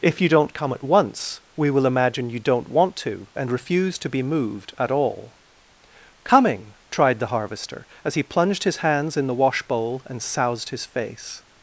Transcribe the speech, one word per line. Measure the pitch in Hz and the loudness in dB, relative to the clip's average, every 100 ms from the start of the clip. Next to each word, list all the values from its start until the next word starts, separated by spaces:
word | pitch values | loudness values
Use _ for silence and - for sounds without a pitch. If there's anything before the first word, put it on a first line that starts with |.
If | 170 - | 2 2
you | 175 | 4
don't | 156 151 | 4 4
come | - 143 | -2 -6
at | 123 | -4
once | 135 190 123 - - - _ | 4 4 4 -4 -10 -10 _
we | - 147 | -2 2
will | 139 | 4
imagine | 131 127 127 131 120 | 4 4 2 0 -6
you | 117 | -4
don't | 110 123 - | 0 0 2
want | 135 180 - | 2 2 0
to, | - 95 98 | -8 -8 -10
and | - 131 | -8 -4
refuse | 123 - 180 185 - | -4 0 0 0 -4
to | 143 | -4
be | 131 | -4
moved | 131 156 113 104 - - | -2 -2 -2 -6 -12 -4
at | 123 | -2
all." | 135 131 98 110 _ _ _ _ _ _ - - _ | 0 0 -2 -16 _ _ _ _ _ _ -20 -20 _
"Coming!" | - 269 254 101 107 - _ | 4 6 6 0 -8 -20 _
tried | - 139 113 | 2 2 2
the | 113 | -2
Harvester, | 120 104 107 - - - - | -2 -4 -8 -12 -14 -16 -8
as | 147 | -4
he | 156 | -2
plunged | - - 180 190 | -2 0 0 0
his | 190 - | -2 0
hands | 160 147 156 151 | 0 0 0 -2
in | 135 | -2
the | |
wash | 123 135 - | 2 2 2
bowl | - 120 113 127 - | -4 -4 -2 -6 -10
and | 123 | -10
soused | - - 123 117 - | -6 -2 0 -2 -6
his | 123 | -10
face. | - 127 110 113 - - _ _ | -6 -6 -6 -10 -16 -16 _ _